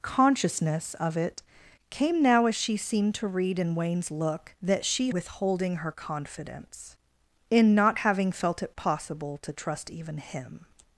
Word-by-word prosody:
Consciousness 180 - +2
of 165 +1 -2
it 170 +1 -3 0.5
came 315 +3 +1
now 240 -2 +7
as 225 -2 +2
she 220 0 0
seemed 210 +1 0
to 215 - -3
read 185 -1 -2
in 170 -2 -1
Wayne's 170 +1 -2
look 155 0 -5
that 195 +1 0
she 255 0 +1
withholding 185 0 -2
her 160 -1 -5
confidence, 100 - -11 0.6
in 225 -2 +7
not 210 +2 +5
having 195 -3 +2
felt 175 -1 -3
it - - -8
possible 150 -2 -4
to 150 - -8
trust 150 +1 -7
even 160 -2 -10
him. 130 -2 -12
180 Hz, 155 wpm, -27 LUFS, 160-210 Hz, 0.6 s, now